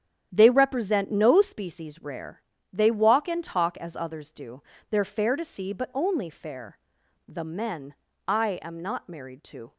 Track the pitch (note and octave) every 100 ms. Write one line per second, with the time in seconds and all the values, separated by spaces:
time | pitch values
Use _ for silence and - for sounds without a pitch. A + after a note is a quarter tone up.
0 | _ _ _ F#3 A3+ B3 C4+ B3+ F#3+ G3+
1 | G3+ G3+ A3 F4 G4+ - F#3 - D#3+ D3
2 | D3 B2 D#2 - _ _ _ F#3 G#3+ G#3+
3 | G#3+ C4 - E4+ - F#3 F3 - E3+ D#3+
4 | E3 D#3 D3 - B2+ B2+ _ - _ G#3
5 | G3 - G#3+ C#4 E4+ - F#3+ F#3 B3+ C4
6 | F4+ F4 F3 - D#3 C3 G#2+ - _ _
7 | _ _ - D#3 D#3+ E3+ A3+ E3 C#3 -
8 | _ _ - G#3+ A3 F#3 E3+ E3 F3+ B3
9 | - E3 C3 C3 - C3+ A#2+